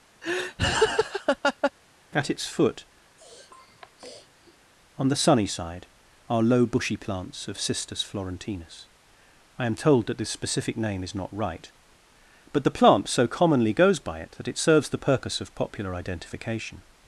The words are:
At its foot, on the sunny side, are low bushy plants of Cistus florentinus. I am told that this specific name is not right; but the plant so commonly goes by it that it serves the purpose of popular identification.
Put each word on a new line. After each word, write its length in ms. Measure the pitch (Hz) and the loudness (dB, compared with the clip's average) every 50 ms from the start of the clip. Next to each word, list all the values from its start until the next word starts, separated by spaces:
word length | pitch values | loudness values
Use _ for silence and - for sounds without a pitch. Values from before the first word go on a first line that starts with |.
| _ _ _ _ - 339 359 370 370 359 - - - - 349 427 427 - - - - - - 392 - - 277 - - 277 - _ - 277 _ _ _ _ _ _ _ _ - | _ _ _ _ -8 -6 -6 -6 -6 -8 -4 -2 0 0 4 2 2 2 2 -2 -2 -2 -6 -4 -2 -2 -2 2 0 -2 0 _ -2 -2 _ _ _ _ _ _ _ _ -4
At 160 | 151 143 - | -2 -2 -2
its 160 | - - - | -6 -6 -6
foot, 400 | - - - 156 113 - - - _ _ _ _ _ _ _ - - - - - _ - - - _ _ _ - - _ _ - - - - - _ _ _ _ - _ _ _ _ _ _ _ _ _ | -8 0 2 2 2 2 -2 -16 _ _ _ _ _ _ _ -20 -20 -20 -20 -20 _ -20 -20 -20 _ _ _ -20 -20 _ _ -20 -20 -20 -20 -20 _ _ _ _ -20 _ _ _ _ _ _ _ _ _
on 120 | - 135 131 | -2 0 0
the 80 | 143 | 2
sunny 300 | 143 - 175 147 117 101 | 4 4 4 4 4 2
side, 400 | 92 - - 87 82 87 90 - _ _ _ _ _ _ _ _ - | 0 -4 -8 -8 -10 -10 -14 -16 _ _ _ _ _ _ _ _ -2
are 120 | 120 113 | 0 2
low 240 | 113 113 127 123 120 | 4 4 4 4 4
bushy 300 | 113 - 120 - - 107 | 2 2 -2 -2 -2 -6
plants 520 | - - - 98 92 90 - - - - | -6 -6 -8 -6 -6 -8 -10 -14 -14 -12
of 100 | - 101 | -12 -8
Cistus 440 | - - - - - - - 101 - | -8 -6 -4 -4 -6 -6 -10 -8 -10
florentinus. 880 | - - - 104 95 92 90 87 - - 104 87 82 - - - - _ _ _ _ _ _ _ _ _ _ _ _ _ _ - | -10 -8 -6 -8 -6 -6 -8 -8 -8 -8 -8 -8 -10 -16 -20 -20 -20 _ _ _ _ _ _ _ _ _ _ _ _ _ _ -6
I 60 | 127 | -4
am 100 | 117 110 | -4 -4
told 320 | - - 160 143 120 107 | 0 4 4 4 4 4
that 100 | - 113 | 0 -4
this 120 | - 110 - | -6 -6 -8
specific 480 | - - - - - 143 - - 120 | -6 -8 -6 -4 -4 -4 -4 -4 -4
name 260 | 117 107 107 98 92 92 | -4 -4 -4 -4 -4 -6
is 120 | 92 - | -6 -6
not 200 | 98 90 - - | -8 -8 -8 -6
right; 340 | 101 110 92 82 80 - - _ _ _ _ _ _ _ _ _ _ _ _ _ _ _ _ - | -4 -4 -4 -6 -8 -14 -20 _ _ _ _ _ _ _ _ _ _ _ _ _ _ _ _ -4
but 100 | - - | 0 0
the 80 | - | 0
plant 380 | - - 247 226 143 104 - - | 2 6 8 8 8 8 4 0
so 180 | - - 123 | 2 2 2
commonly 460 | - - - 175 165 151 123 113 107 107 | 2 2 2 4 4 6 4 4 2 4
goes 260 | - 175 196 196 135 | 4 4 4 4 0
by 200 | - - 80 80 | -4 -10 -10 -10
it 140 | 85 - - | -12 -14 -14
that 100 | - - | -10 -10
it 100 | 123 - | -8 -6
serves 300 | - - 165 156 156 131 | -2 2 4 4 4 4
the 180 | - - 127 - | 2 -6 -2 2
purpose 380 | - 135 120 - 101 - - | 0 0 0 0 -6 -8 -8
of 140 | 101 - _ | -8 -10 _
popular 400 | - - - - - 101 95 90 | -8 -6 -6 -6 -8 -8 -6 -6
identification. 880 | 87 90 - 90 78 - - - - - 117 113 110 - - 85 85 - - _ _ _ | -6 -6 -6 -8 -8 -8 -12 -14 -10 -8 -6 -6 -6 -8 -10 -16 -18 -20 -20 _ _ _